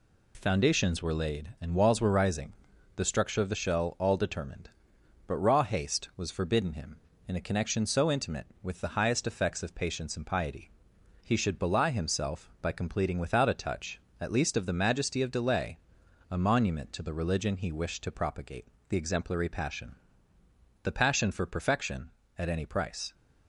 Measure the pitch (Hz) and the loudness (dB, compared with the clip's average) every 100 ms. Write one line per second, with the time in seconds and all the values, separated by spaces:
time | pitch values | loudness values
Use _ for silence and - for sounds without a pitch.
0 | _ _ _ - 101 95 131 160 92 85 | _ _ _ -4 2 4 6 4 2 2
1 | 82 80 78 76 78 - 85 87 107 110 | 0 0 0 -4 -8 -10 -2 4 6 6
2 | 110 98 98 78 73 - - - - - | 4 6 4 2 -8 -16 -20 -20 -16 -4
3 | 95 - - - 98 107 - 85 85 - | 0 2 2 0 0 0 0 2 0 0
4 | 95 95 98 - 69 - - _ _ _ | 2 2 0 -2 -8 -12 -18 _ _ _
5 | _ - - 80 98 143 131 95 71 - | _ -20 -6 2 4 4 2 -2 -2 -6
6 | - - 85 - 87 113 90 76 69 - | -6 -8 -6 -4 2 2 0 -6 -10 -16
7 | _ _ - 92 - 104 107 117 107 - | _ _ -6 -6 -2 -2 0 -2 0 2
8 | 156 143 - 76 - - 92 90 85 - | 2 0 -2 -8 -8 -10 -8 -6 -4 0
9 | 110 120 - - 90 - 87 - 87 - | 2 2 -2 0 0 0 -8 -4 -4 -4
10 | 78 - 78 92 78 69 - - - _ | -8 -8 -2 -2 -2 -6 -18 -20 -20 _
11 | - - - 113 104 85 90 101 156 123 | -20 -20 -2 0 0 0 0 2 2 0
12 | 80 - 71 78 - - 85 - 87 - | -2 -2 -4 -6 -12 -4 -4 -2 -4 0
13 | 95 87 82 113 127 92 - - - - | 0 0 2 2 2 0 -4 -6 -10 -14
14 | _ _ 85 117 165 - 90 87 104 131 | _ _ -2 0 2 0 0 0 2 2
15 | 135 131 127 131 120 107 62 85 _ - | -2 -2 -2 0 2 0 0 -10 _ -20
16 | - - - 90 95 120 104 78 64 - | -20 -20 -6 0 4 4 4 0 -6 -8
17 | 80 78 82 95 104 95 92 78 85 - | -6 -2 2 2 2 -2 -4 -2 -4 -4
18 | - - 78 - 71 67 - _ _ 95 | -8 -4 -4 -4 -12 -14 -14 _ _ -2
19 | 80 87 - 87 85 - 78 - - - | 0 -2 -2 -2 -2 -2 -6 -6 -14 -18
20 | _ _ _ _ _ _ _ _ - - | _ _ _ _ _ _ _ _ -6 2
21 | 131 139 107 - 90 82 - 139 - 67 | 2 4 0 0 -4 0 0 0 -2 -8
22 | 78 _ _ - 85 82 73 101 85 - | -10 _ _ -6 -2 -2 -2 -4 -4 -8
23 | - _ _ _ | -12 _ _ _